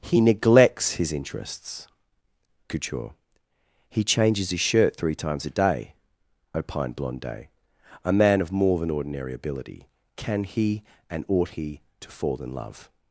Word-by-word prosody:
"He - - +3
neglects 115 +2 +7
his 80 -3 -2
interests," 70 -2 -8 0.8
Couture. - - -6 0.8
"He 110 - -1
changes 110 -3 +3
his 90 -2 -2
shirt 115 +5 +4
three 80 -2 -2
times 75 -3 -5
a - - -5
day," 95 -9 0 0.6
opined - - -5
Blondet; 65 -2 -8 0.6
"a 90 - 0
man 100 -1 +6
of 90 - -7
more 95 -2 +2
than 85 0 -4
ordinary 70 -3 -5
ability, 65 0 -9 0.3
can 100 -1 -3
he, 105 +1 -2 0.3
and 80 -2 -6
ought 90 -2 +1
he, 75 -2 -9 0.2
to - - -15
fall - - -5
in 65 +1 -9
love?" 65 - -12
90 Hz, 140 wpm, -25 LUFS, 75-105 Hz, 0.8 s, neglects